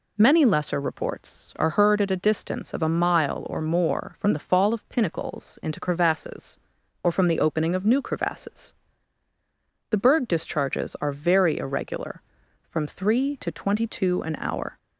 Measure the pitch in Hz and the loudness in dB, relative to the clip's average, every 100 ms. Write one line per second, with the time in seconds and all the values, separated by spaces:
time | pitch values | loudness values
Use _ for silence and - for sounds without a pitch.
0 | _ - 220 330 269 151 - 143 139 - | _ 4 6 6 4 4 0 -2 -4 -4
1 | 101 - - - - - 160 185 208 208 | -4 -4 -12 -16 -16 -2 0 4 4 4
2 | 196 190 208 214 - - - - 160 165 | 0 2 0 0 -4 -8 -6 -2 0 2
3 | 175 170 143 - - 156 160 170 165 - | 2 2 0 -2 -4 -4 0 0 2 0
4 | - - 202 147 - 185 202 226 _ - | -6 -2 0 0 2 2 2 0 _ -2
5 | 202 - - - - - 156 - - 170 | 0 -2 -6 -8 -14 -6 -6 -4 -4 2
6 | 170 156 - - - - _ _ _ _ | 2 0 -6 -12 -16 -20 _ _ _ _
7 | 170 180 175 165 156 - 160 185 196 269 | 0 2 2 4 2 2 0 0 2 2
8 | - - - - - - - _ _ _ | 0 -2 -2 -4 -14 -16 -20 _ _ _
9 | _ _ _ _ _ _ _ _ _ 202 | _ _ _ _ _ _ _ _ _ 2
10 | 247 311 254 160 - 160 139 - 69 - | 4 2 2 -2 0 -2 -2 -2 -6 -4
11 | 147 143 160 190 180 - 135 135 139 - | -4 -2 2 4 2 0 -2 -4 -4 -8
12 | - - _ _ _ _ _ 165 151 - | -8 -10 _ _ _ _ _ -4 -4 -2
13 | 196 233 277 285 - - - 214 226 - | 0 0 -2 -4 -8 -4 -2 0 -2 0
14 | 185 180 - 156 - - - - _ | 0 0 -4 -6 -4 -4 -6 -10 _